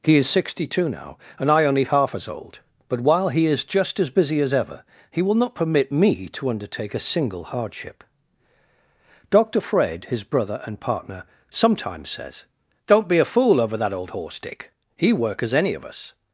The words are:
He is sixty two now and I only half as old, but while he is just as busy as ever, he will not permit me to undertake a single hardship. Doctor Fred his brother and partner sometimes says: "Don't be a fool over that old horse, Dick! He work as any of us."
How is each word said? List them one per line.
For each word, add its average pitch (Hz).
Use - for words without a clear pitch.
He 156
is 135
sixty -
two 175
now 71
and 139
I 156
only 139
half 139
as 92
old, -
but 120
while 165
he 160
is 151
just -
as 165
busy 151
as 135
ever, -
he 170
will 196
not 240
permit 160
me 143
to -
undertake 104
a 117
single 101
hardship. -
Doctor 220
Fred 98
his 110
brother 107
and 107
partner 98
sometimes 92
says: -
"Don't 208
be 175
a 156
fool 226
over 110
that 107
old 90
horse, 82
Dick! -
He 214
work 117
as 113
any 160
of 71
us." -